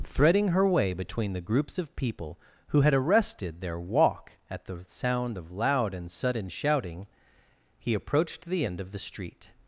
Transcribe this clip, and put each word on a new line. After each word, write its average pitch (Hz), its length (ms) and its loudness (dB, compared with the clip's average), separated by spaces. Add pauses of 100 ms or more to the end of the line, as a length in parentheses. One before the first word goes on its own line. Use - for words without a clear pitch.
Threading 180 460 4
her 190 180 4
way 123 260 2
between 92 400 -2
the 90 80 -2
groups 110 360 0
of 165 180 -6
people, 85 440 -4 (280)
who 147 140 4
had 143 120 6
arrested 135 640 2
their 87 200 -4
walk 98 540 0 (160)
at 92 160 -8
the 90 200 -8
sound 123 520 -2
of 85 140 -10
loud 113 420 0
and 87 160 -8
sudden 120 400 -2
shouting, 98 580 -2 (680)
he - 160 -2
approached 143 520 -2
the 170 200 -2
end 92 180 -4
of 92 100 -6
the 98 80 -6
street. - 520 -10 (160)